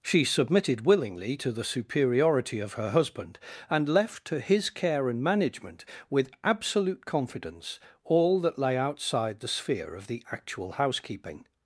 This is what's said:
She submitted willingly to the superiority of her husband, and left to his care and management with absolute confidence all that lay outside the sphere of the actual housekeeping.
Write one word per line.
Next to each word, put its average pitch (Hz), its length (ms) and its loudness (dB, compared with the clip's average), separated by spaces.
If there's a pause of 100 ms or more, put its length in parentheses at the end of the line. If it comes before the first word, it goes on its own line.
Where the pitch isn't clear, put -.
She 156 220 4
submitted 127 600 2
willingly 123 520 2
to 135 140 -4
the 110 120 -6
superiority 131 960 2
of 104 140 -6
her 107 160 -4
husband, 139 480 0 (320)
and 151 180 2
left 196 380 0
to 160 140 -4
his 196 320 2
care 143 380 0
and 120 120 -2
management 147 640 0 (240)
with 139 220 2 (120)
absolute 202 640 0
confidence - 760 -6 (240)
all 170 360 4
that 170 200 0
lay 131 160 2
outside 123 680 -2
the 120 60 -8
sphere 92 460 -4
of 98 140 -12
the 117 240 -6
actual - 420 -8
housekeeping. 117 720 -4 (200)